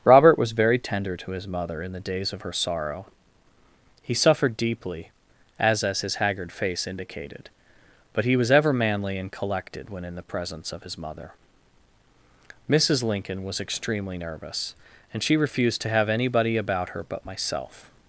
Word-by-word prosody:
Robert 135 +6 +11
was 115 - 0
very 115 +2 +4
tender 100 -5 -4
to 90 - -10
his 95 +1 -7
mother 85 -3 -5
in 90 +2 -7
the 90 - -9
days 95 +1 -3
of 100 - -10
her 90 -5 -9
sorrow. 75 -4 -2 1.0
He 120 - -4
suffered 140 -2 +5
deeply, 95 -8 -4 0.5
as 110 -1 +4
as 100 0 0
his 100 -2 -2
haggard 95 -4 -1
face 90 -1 -2
indicated, 95 0 -11 0.6
but - - +1
he 125 +1 +4
was 120 -1 +2
ever 150 +2 +7
manly 100 -5 0
and 95 0 -7
collected 100 +1 -6
when 90 -3 -9
in 90 0 -10
the 90 - -10
presence 80 -3 -7
of - - -11
his - - -9
mother. - - -11 1.3
Missus 150 -3 +4
Lincoln 95 -3 -3
was 95 0 -4
extremely 100 -2 -4
nervous, 80 -2 -6 0.4
and 110 - -6
she 155 +7 +4
refused 125 -7 +1
to 110 - -3
have 110 -1 +3
anybody 115 0 +2
about 100 -4 -1
her - - -9
but - - -8
myself. - - -6
100 Hz, 170 wpm, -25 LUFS, 90-115 Hz, 1.3 s, Robert